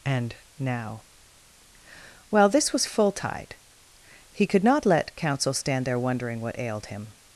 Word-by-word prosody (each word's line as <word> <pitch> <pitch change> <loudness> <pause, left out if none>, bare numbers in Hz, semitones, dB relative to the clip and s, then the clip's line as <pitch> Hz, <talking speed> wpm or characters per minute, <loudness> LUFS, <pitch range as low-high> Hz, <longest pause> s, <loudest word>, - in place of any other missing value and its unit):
And 125 -5 -2 0.2
now 120 -5 -6 1.3
well, 205 -1 +7
this 285 +7 +3
was 290 -3 +2
full 210 -3 +2
tide; - - -8 0.8
he 205 - +1
could 200 0 +2
not 270 +4 +4
let 170 -7 +3
counsel 140 -4 -1
stand 130 -1 -1
there 125 -2 -1
wondering 125 -2 -3
what 115 0 -7
ailed 110 -4 -6
him. 105 +1 -12
130 Hz, 145 wpm, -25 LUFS, -, 1.3 s, well